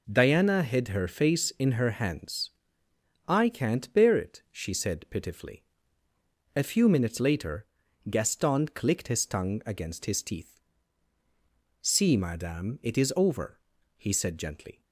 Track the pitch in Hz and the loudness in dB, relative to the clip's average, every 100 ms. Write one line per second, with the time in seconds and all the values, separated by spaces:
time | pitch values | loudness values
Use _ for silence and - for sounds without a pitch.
0 | - 104 127 160 202 196 139 127 123 98 | 0 4 4 4 4 2 0 -2 -2 -2
1 | 90 - 151 165 - - 131 117 123 110 | -4 0 2 2 -4 -2 0 2 -2 0
2 | 104 80 - - - _ _ _ _ _ | -4 -4 -10 -10 -10 _ _ _ _ _
3 | _ _ - 190 233 - 113 123 - 202 | _ _ -2 2 2 0 -2 -2 0 6
4 | 233 185 85 - _ - - 92 101 82 | 6 4 -2 -16 _ -12 -6 -4 -4 -4
5 | - 101 92 82 - - _ _ _ _ | -6 -6 -6 -10 -16 -16 _ _ _ _
6 | _ _ _ _ _ 143 139 220 233 156 | _ _ _ _ _ -4 -2 4 6 6
7 | 117 - 131 147 82 78 - _ _ _ | 2 0 0 0 -4 -8 -12 _ _ _
8 | 104 110 110 - 156 139 151 - 123 165 | -2 -2 0 0 0 2 -2 -2 0 0
9 | - 117 - 98 92 104 - 101 82 - | -2 -4 -2 -2 -2 -4 -6 -8 -8 -8
10 | - 98 - 87 - _ _ _ _ _ | -6 -6 -6 -10 -10 _ _ _ _ _
11 | _ _ _ _ _ _ _ _ - - | _ _ _ _ _ _ _ _ -2 2
12 | 196 117 87 85 87 82 98 135 117 117 | 4 4 0 -6 -6 -6 -6 -6 -4 0
13 | 135 - 190 120 69 _ _ _ _ _ | 0 2 2 0 -8 _ _ _ _ _
14 | 104 95 95 82 80 76 - - _ | -4 -2 -2 -4 -8 -8 -16 -20 _